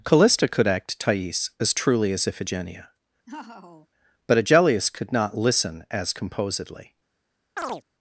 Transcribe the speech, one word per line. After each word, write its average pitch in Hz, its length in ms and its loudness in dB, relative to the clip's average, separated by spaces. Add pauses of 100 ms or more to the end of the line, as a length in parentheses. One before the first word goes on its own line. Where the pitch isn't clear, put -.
Callista 165 440 6
could 113 200 2
act 95 320 -2
Thais 95 600 -2
as 113 140 -2
truly 110 380 2
as 95 140 -2
Iphigenia, 92 640 -8 (1400)
but 113 120 4
Agellius 147 520 4
could - 220 -8
not 107 240 0
listen 107 540 -2
as 92 220 -6
composedly. - 840 -8 (1080)